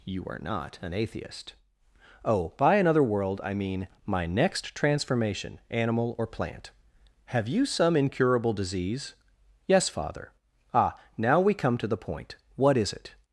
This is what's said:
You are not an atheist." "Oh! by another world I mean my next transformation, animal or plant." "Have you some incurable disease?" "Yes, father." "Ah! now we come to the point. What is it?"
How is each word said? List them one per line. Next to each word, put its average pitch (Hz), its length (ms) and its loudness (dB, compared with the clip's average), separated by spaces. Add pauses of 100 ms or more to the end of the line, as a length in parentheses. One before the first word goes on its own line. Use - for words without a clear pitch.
You 92 220 -8
are - 140 -8
not 78 420 -8
an 85 120 -8
atheist." - 600 -8 (720)
"Oh! 90 320 0
by 151 180 4
another 165 280 4
world 98 400 0
I 101 100 -4
mean 95 340 -2 (180)
my 92 200 0
next 101 500 -2
transformation, 117 840 0 (100)
animal 117 480 -2
or 113 100 -2
plant." - 440 -8 (560)
"Have 113 220 -2
you 240 180 0
some 170 300 2
incurable 127 560 2
disease?" 98 600 -4 (520)
"Yes, 190 220 4
father." - 440 -8 (400)
"Ah! 104 220 4 (220)
now 127 240 4
we 202 140 4
come 120 240 0
to 113 80 -4
the 104 100 0
point. 80 400 -10 (200)
What 135 200 6
is 104 160 2
it?" - 220 -16 (180)